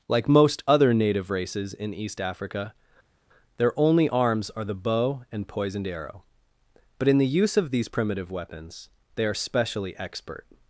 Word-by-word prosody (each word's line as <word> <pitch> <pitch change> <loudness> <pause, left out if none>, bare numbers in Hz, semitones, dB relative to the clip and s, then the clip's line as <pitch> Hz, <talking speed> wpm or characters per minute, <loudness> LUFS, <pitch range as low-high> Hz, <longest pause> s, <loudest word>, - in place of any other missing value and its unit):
Like 120 -1 +1
most 150 0 +6
other 140 -3 +6
native 105 -4 +1
races 100 +1 -4
in 105 0 -7
East 105 0 -8
Africa, 100 +2 -6 0.9
their 120 +4 +1
only 160 0 +5
arms 115 -4 0
are 110 - -5
the 105 0 -5
bow 115 +7 -1
and 105 -3 -8
poisoned 100 -1 -5
arrow, 85 -4 -9 0.8
but 130 +1 +1
in 140 0 +6
the 135 - +4
use 195 +10 +1
of 175 -10 +2
these 120 -4 -1
primitive 100 -5 -4
weapons 85 -2 -11 0.3
they 115 - -1
are 105 -1 -1
specially 110 -5 -3
expert. - - -10
110 Hz, 165 wpm, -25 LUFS, 100-130 Hz, 0.9 s, most